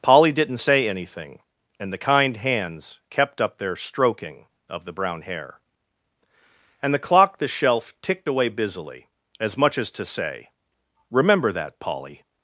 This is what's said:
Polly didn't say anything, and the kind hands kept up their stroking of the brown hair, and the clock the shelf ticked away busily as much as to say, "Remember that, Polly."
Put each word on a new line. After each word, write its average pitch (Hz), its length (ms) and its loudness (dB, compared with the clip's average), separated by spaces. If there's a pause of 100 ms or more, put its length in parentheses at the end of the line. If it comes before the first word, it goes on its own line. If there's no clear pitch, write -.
Polly 151 300 8
didn't 135 260 -2
say 135 320 2
anything, 85 540 -8 (380)
and 95 140 -8
the 92 60 -8
kind 139 400 2
hands 98 640 -6 (100)
kept - 320 -2
up - 160 -2
their 92 180 -4
stroking 101 680 -4 (240)
of 85 160 -10
the 98 60 -12
brown 87 320 -6
hair, 80 360 -12 (1200)
and 143 120 0
the 139 60 -2
clock 190 400 4
the 139 80 -2
shelf 120 540 0
ticked 143 280 -4
away 131 220 0
busily 90 580 -8 (320)
as 107 180 -4
much 147 200 2
as 117 140 -6
to - 120 -10
say, 71 460 -8 (600)
"Remember 135 440 2
that, 78 260 -8
Polly." 71 460 -10 (180)